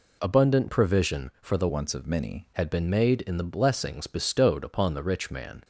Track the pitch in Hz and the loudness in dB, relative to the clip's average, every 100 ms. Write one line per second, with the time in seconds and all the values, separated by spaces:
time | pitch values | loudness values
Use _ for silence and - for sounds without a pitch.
0 | _ _ 95 131 139 135 110 - 98 95 | _ _ 2 4 6 4 2 2 4 4
1 | 87 73 67 _ - 95 90 73 71 69 | 2 -4 -8 _ -4 0 0 -2 -4 -6
2 | 65 82 57 50 - - 85 85 85 101 | -2 -2 -2 -10 -8 -4 -2 0 0 2
3 | 120 127 - 85 87 82 135 127 69 - | 2 2 -2 -4 -4 0 0 0 -6 -8
4 | - - - - 127 78 - - 95 71 | -8 -6 -2 4 4 2 -6 0 0 0
5 | 82 92 - 65 53 57 | -2 -4 -4 -10 -10 -16